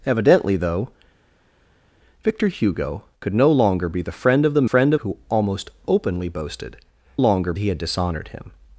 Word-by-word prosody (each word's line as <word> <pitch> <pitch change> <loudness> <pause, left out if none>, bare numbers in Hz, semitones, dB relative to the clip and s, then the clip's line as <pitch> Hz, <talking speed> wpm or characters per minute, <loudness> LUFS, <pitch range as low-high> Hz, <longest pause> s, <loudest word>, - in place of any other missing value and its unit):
Evidently, 100 0 +4
though, 90 +6 -3 1.4
Victor 220 -1 +1
Hugo 105 - -3 0.2
could 100 0 -5
no 135 +7 +6
longer 95 - +2
be 90 +2 -4
the 85 - -8
friend 130 +4 +4
of 150 - -1
the 145 -3 +4
friend 130 +5 +4
who 150 - -2
almost 105 -3 -1 0.2
openly 90 - -1
boasted 80 -3 -10 0.4
longer 90 -3 +2
he 105 0 -3
had 95 - -1
dishonored 85 -1 -3
him. - - -16
100 Hz, 150 wpm, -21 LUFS, 90-135 Hz, 1.4 s, no